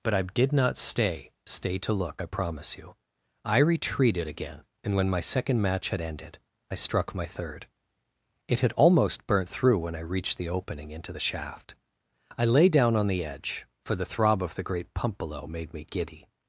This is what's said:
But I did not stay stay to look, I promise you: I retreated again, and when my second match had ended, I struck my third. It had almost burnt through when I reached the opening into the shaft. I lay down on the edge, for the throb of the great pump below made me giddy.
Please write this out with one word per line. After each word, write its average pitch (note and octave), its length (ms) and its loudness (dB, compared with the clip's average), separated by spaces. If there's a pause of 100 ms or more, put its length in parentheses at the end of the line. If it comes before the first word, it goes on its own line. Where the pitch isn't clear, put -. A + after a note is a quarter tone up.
But A2 120 2
I G2 80 2
did A#2+ 280 2
not C3 260 2
stay - 540 -2 (140)
stay - 340 -2
to - 140 0
look, F#2 280 -2
I F2+ 40 -4
promise E2+ 520 -6
you: D#2+ 180 -18 (480)
I G#2 140 2
retreated C3 720 2
again, C#2+ 340 -10 (220)
and G2+ 100 0
when F#2+ 140 4
my F#2 100 2
second - 420 0
match F#2+ 280 0
had F#2 120 -2
ended, D#2 380 -8 (300)
I F#2+ 60 -4
struck - 400 -2
my E2+ 100 -2
third. D2+ 400 -10 (840)
It A#2 120 2
had A#2 140 2
almost C#3 520 4
burnt F#2+ 240 2
through A#2+ 300 4
when E2 160 -4
I E2 140 -8
reached F#2 280 -2
the F2 120 -4
opening D#2+ 420 -6
into E2 220 -10
the D#2+ 100 -10
shaft. - 560 -6 (600)
I A#2+ 80 2
lay C#3 240 6
down B2 280 4
on G#2 100 4
the F#2 180 0
edge, - 420 -8 (180)
for G#2+ 100 -2
the F2+ 100 -2
throb G#2+ 380 2
of F2 120 -6
the F2+ 100 -6
great F2 300 -4
pump A2 220 -2
below D2 300 -8
made E2 260 -8
me D2+ 120 -8
giddy. E2 420 -6 (220)